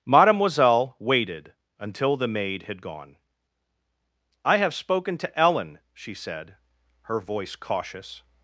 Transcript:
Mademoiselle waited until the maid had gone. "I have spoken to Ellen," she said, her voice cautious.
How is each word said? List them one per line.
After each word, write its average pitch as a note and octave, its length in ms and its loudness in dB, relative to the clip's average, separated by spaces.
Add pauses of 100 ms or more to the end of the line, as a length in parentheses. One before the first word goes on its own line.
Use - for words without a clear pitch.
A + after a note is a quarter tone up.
Mademoiselle C#3 920 4
waited G#2+ 560 -2 (260)
until C3+ 380 -2
the B2+ 100 -2
maid G2 360 -6
had G2 180 -12
gone. D2+ 360 -16 (1300)
"I F3 120 4
have G3 180 0
spoken F#3 440 -4
to - 200 -8
Ellen," B2+ 400 2 (140)
she - 220 -14
said, E2+ 420 -12 (460)
her A2+ 180 -4
voice G2 360 -6
cautious. - 680 -8 (220)